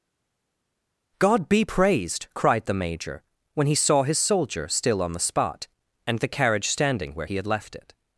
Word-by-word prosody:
"God 195 -3 +3
be 210 +2 +4
praised!" 185 - +1
cried 110 - +2
the 100 -2 -2
major, 85 -3 -7 0.3
when 150 -2 +1
he 150 - +2
saw 140 0 +5
his 155 +2 0
soldier 175 - 0
still 95 - +1
on 85 -1 -3
the 85 - -8
spot, - - -1 0.4
and 115 -1 -1
the - - -1
carriage 110 -7 +1
standing 130 - -1
where 80 - -8
he 100 - -6
had 95 - -5
left 110 0 -4
it. - - -19
125 Hz, 175 wpm, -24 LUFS, 95-160 Hz, 0.4 s, saw